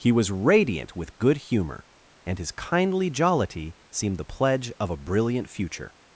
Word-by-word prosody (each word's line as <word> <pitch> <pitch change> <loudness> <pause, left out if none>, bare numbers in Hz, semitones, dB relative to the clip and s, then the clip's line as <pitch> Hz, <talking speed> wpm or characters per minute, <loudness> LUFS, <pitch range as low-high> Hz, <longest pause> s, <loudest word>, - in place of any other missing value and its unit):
He 120 - +5
was 115 -4 +3
radiant 185 - +3
with 85 -2 -10
good 135 +7 +5
humor, 95 - -3 0.4
and 90 +2 -4
his 85 -4 -5
kindly 185 +1 +1
jollity 135 - +1 0.2
seemed 100 -4 -2
the - - -8
pledge 130 -3 0
of 105 -2 -2
a 85 - -4
brilliant 110 - -1
future. 90 -7 -8
115 Hz, 165 wpm, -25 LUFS, 90-140 Hz, 0.4 s, He